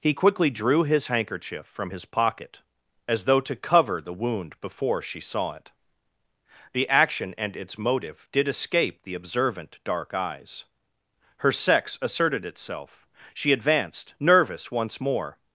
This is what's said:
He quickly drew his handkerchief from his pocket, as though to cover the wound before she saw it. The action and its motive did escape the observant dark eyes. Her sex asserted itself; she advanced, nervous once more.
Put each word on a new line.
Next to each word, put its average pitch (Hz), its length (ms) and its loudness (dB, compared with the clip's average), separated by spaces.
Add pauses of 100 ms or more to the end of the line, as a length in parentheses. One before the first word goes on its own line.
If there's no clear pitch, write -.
He 151 140 2
quickly 185 340 4
drew 127 340 2
his 147 240 0
handkerchief 101 600 -4
from 95 240 -8
his 92 160 -10
pocket, - 560 -2 (480)
as 110 160 -2
though 135 160 4
to 127 160 -6
cover 117 440 2
the 85 120 -10
wound 98 480 -4
before 101 420 -4
she - 160 -10
saw 90 360 -6
it. - 180 -20 (1000)
The 127 160 0
action 139 480 2
and 101 200 -4
its 92 200 -10
motive 107 540 -2
did 139 160 2
escape 147 560 -2
the 92 120 -8
observant 90 720 -4
dark 87 280 -2
eyes. 87 520 -6 (720)
Her 139 160 4
sex - 480 2
asserted 135 420 -2
itself; 82 640 -12 (260)
she 143 200 2
advanced, 123 680 0
nervous 143 500 4
once 113 300 -2
more. 113 380 -2 (160)